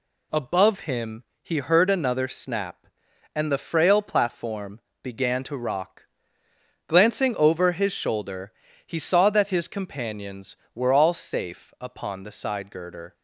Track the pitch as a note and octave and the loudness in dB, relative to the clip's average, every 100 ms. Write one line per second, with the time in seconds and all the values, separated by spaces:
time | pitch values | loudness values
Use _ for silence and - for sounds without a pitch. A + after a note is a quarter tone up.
0 | _ _ _ D#3 C3 F3 G#3+ G3 - B2 | _ _ _ -4 0 4 4 4 -4 -4
1 | A2+ A2 _ _ - D#3 C3 E3 F3+ F#3+ | -4 -8 _ _ -6 -6 2 4 4 2
2 | C#3 B2+ B2+ - - A2+ F#2 - _ _ | 0 0 -2 -6 -4 -4 -6 -10 _ _
3 | _ _ _ D3+ D#3 C#3 - E3 F3 G#3 | _ _ _ -4 -2 -2 0 2 4 4
4 | G#3 C#3+ A#2+ - A#2 G#2+ G2+ G2+ _ _ | 2 0 0 -2 -6 -6 -8 -12 _ _
5 | B2+ A2+ B2 B2+ C3 C3+ A#2 G2 F#2 _ | -10 -2 0 0 -4 -6 -4 -4 -6 _
6 | _ _ _ _ _ _ _ _ _ E3 | _ _ _ _ _ _ _ _ _ 4
7 | A3 - C4 G#3+ D3+ D#3+ F3+ E3 G3 - | 4 2 -2 4 4 4 0 0 -2 -2
8 | C3 G#2+ G2 F#2+ G2+ _ _ _ _ E3 | -2 -2 -4 -8 -10 _ _ _ _ -4
9 | - F3 G3+ G#3 G3 F3+ E3 G3 F#3 C#3 | 2 4 4 2 0 -2 -2 -6 -8 -6
10 | A#2 G#2+ G2+ G2 G2 - _ A2+ B2+ C3+ | -6 -6 -8 -10 -12 -16 _ -4 2 4
11 | D#3+ F3 - B2+ F2+ - - _ B2+ - | 4 2 -4 -4 -4 -8 -18 _ -14 -8
12 | A2 G2 G2 - A#2+ G#2 G2 F#2 F2 F2 | -8 -8 -10 -8 -4 -4 -6 -10 -10 -12
13 | E2+ _ | -14 _